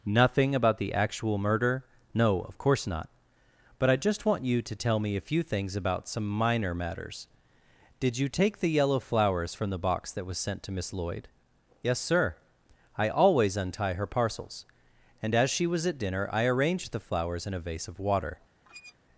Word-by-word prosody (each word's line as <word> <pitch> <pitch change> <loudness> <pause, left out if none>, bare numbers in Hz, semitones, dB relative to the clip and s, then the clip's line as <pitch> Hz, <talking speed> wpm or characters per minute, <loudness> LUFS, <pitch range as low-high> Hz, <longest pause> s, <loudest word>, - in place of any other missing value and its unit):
"Nothing 125 +5 +5
about 115 -4 +4
the 100 - -3
actual 105 +1 0
murder; 120 +6 +1 0.3
no, 110 -5 +3
of 95 - -14
course 140 -4 +2
not. 80 -5 -5 0.7
But 130 - +3
I 130 - +6
just 210 +8 -1
want 210 -10 +2
you 120 -2 +1
to 110 - -8
tell 110 +1 +1
me 105 -1 -2
a 100 - -2
few 165 +2 0
things 100 - -4
about 95 -3 -2
some 110 -3 -4
minor 110 -2 +1
matters. 85 -1 -7 0.7
Did 125 -2 0
you 140 +1 +1
take 195 +10 +1
the 175 -3 +2
yellow 140 -3 +3
flowers 100 -7 +1
from 100 +2 -4
the 95 - -3
box - - -1
that 100 -3 -7
was 90 -1 -6
sent 100 -1 -4
to 100 - -8
Miss 90 0 -5
Lloyd?" 85 -2 -6 0.6
"Yes, 125 +1 +1
sir; 165 - +2 0.6
I 105 +1 +1
always 105 - +5
untie 95 +1 -2
her 100 +3 -4
parcels. 115 -2 -3 0.6
And 110 +1 0
as 125 +3 +5
she 175 - +2
was 170 0 0
at 180 -5 -1
dinner, 100 -2 -3
I 110 +3 +2
arranged 140 +8 +1
the 115 - -3
flowers 85 0 -3
in 100 - -5
a 90 - -4
vase 85 +2 -7
of 90 - -17
water." 100 -1 -1
110 Hz, 190 wpm, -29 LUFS, 95-130 Hz, 0.7 s, I